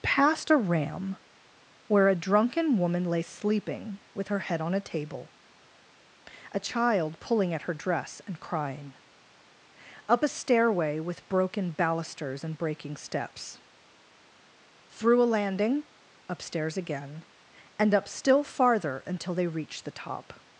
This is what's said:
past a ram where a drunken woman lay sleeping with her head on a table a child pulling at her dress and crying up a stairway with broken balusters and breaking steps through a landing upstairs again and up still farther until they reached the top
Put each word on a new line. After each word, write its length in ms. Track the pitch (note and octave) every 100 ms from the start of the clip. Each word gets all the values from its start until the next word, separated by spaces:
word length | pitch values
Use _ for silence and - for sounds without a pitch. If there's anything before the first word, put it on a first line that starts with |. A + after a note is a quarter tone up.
past 480 | - - C#4 D#4+ -
a 80 | D4+
ram 600 | F#3+ E3+ D3+ D#3 F#3+ F#3+ - - - - - - -
where 200 | G#3 G3
a 80 |
drunken 640 | F#3 F#3+ G#3 A#3+ E4 E4 A3
woman 260 | F3 F3
lay 180 | F3+ E3+
sleeping 800 | E3 - G#3 G#3+ - A2 C#3+ G3 -
with 140 | - G3
her 100 | G3+
head 200 | - E3
on 140 | D#3+
a 60 | F#3+
table 520 | - E3 D3+ C#3 C#3+ _ - _ - - - _ _ _ - - -
a 80 | G3+
child 600 | - A#3 A#3+ G#3 D#3 D#3+
pulling 320 | - A3+ F#3
at 120 | D#3+
her 100 | -
dress 480 | D#3 F#3 D#3+ - - -
and 140 | E3+
crying 540 | - E3+ C#3+ C#3 C#3+ - - - - - - - - - - - -
up 160 | A#3
a 40 | C#4+
stairway 720 | - - A#3 A#3 F#3 D#3 D#3
with 280 | E3 F3 -
broken 440 | F#3+ F#3 - F#3
balusters 720 | D#3 E3 E3 E3 - C#3+ C3+
and 140 | D#3+ D3+
breaking 400 | D#3+ D3+ C#3+ D3
steps 640 | - D3 B2 - - - - - _ - _ - - _ - _ - - -
through 340 | - A3+ A#3+
a 100 | A#3+
landing 520 | A3 G3+ F#3+ G#3+ C#4+ - _ _ - -
upstairs 480 | E3+ - E3 D#3 F#3+
again 480 | E3+ C#3 C#3+ D3+ - - - - - -
and 140 | G#3+
up 160 | G#3 -
still 340 | - - C#4
farther 600 | C#4+ - B3 A3+ D#3 C3
until 300 | - F3 F#3
they 120 | F3 F3
reached 380 | D#3+ D3 -
the 60 | -
top 520 | - - - - - -